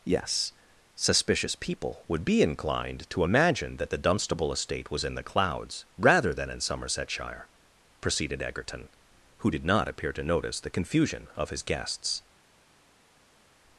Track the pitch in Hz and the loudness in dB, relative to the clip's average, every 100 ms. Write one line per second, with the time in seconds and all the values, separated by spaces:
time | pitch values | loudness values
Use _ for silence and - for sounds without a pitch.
0 | - 87 - - - - _ - _ - | 2 0 0 -2 -4 -8 _ -20 _ -4
1 | - - - 95 85 - - 175 62 - | 2 2 4 0 0 -4 -6 -4 -6 -6
2 | - 82 113 226 104 78 78 62 62 65 | -2 0 2 4 4 2 -2 -2 -2 -8
3 | - - 85 120 170 143 65 65 82 78 | -6 0 4 6 6 2 -4 -4 -4 2
4 | 82 98 - 85 76 65 - 65 - 76 | 2 2 0 0 0 -2 -4 -6 -4 -4
5 | 69 64 - 101 92 62 55 - - - | -4 -6 -2 2 2 -2 -8 -12 -14 4
6 | 113 175 104 71 67 62 - 65 62 - | 6 6 4 -2 -4 -4 -4 -4 -4 -4
7 | 69 - 60 57 - _ _ _ _ _ | -4 -6 -6 -10 -16 _ _ _ _ _
8 | 90 - 76 67 62 - - 64 - _ | -2 0 -2 -2 -4 -6 -10 -12 -14 _
9 | _ _ _ _ 107 73 73 101 71 - | _ _ _ _ 0 2 2 2 2 -4
10 | 73 71 73 82 58 - - - 90 151 | -6 -4 0 0 0 -6 -4 -4 0 2
11 | 147 - - - 76 73 - 73 60 - | 2 -2 -10 -6 -6 -6 -4 -4 -4 -6
12 | - - _ _ _ _ _ _ _ _ | -6 -6 _ _ _ _ _ _ _ _
13 | _ _ _ _ _ _ _ | _ _ _ _ _ _ _